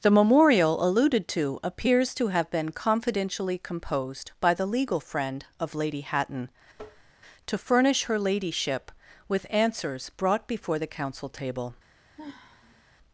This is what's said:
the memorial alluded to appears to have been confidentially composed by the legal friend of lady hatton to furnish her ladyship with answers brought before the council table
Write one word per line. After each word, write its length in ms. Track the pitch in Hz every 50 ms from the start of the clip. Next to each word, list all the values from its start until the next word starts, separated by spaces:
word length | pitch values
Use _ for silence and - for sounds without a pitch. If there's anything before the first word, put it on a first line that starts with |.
the 100 | - 208
memorial 720 | 208 208 208 214 247 294 320 311 254 190 165 156 160 - 175
alluded 440 | 180 185 226 269 302 262 220 170
to 320 | - - 175 147 139 135 -
appears 540 | - 185 - - - 262 247 247 254 254 -
to 140 | - 247 202
have 200 | 185 175 160 -
been 220 | - 165 156 156
confidentially 880 | - - - 226 220 226 226 247 196 202 190 190 - - 196 185 180 180
composed 720 | - - 175 170 - - 156 139 131 131 135 - - - - _
by 160 | - 175 175
the 100 | 175 190
legal 340 | 196 214 254 269 247 190 156
friend 460 | - - - 151 135 135 131 139 - _ _ _
of 160 | 170 156 -
lady 260 | 151 156 156 147 143
hatton 480 | 139 - - 143 139 - 139 131 123 117 _ _ _ - - _ - - - _ _ _ _ _ - - - _ _
to 120 | - -
furnish 460 | 196 - - 247 247 254 277 269 - -
her 160 | - 220 214
ladyship 720 | 202 190 196 208 190 170 156 - - 151 135 123 _ - - - - - - - _ _
with 160 | 196 190 - -
answers 600 | - 208 220 226 226 - - 147 135 131 - -
brought 360 | _ - 185 185 202 220 -
before 300 | - 240 208 - - 160
the 140 | 156 156 151
council 380 | - - 143 135 131 - - 135
table 440 | - - 143 131 127 127 123 123 120 _ _ _ _ _ _ _ _ - 311 285 - - - - _ _ _ _ _ _ _ _ _ _ _ _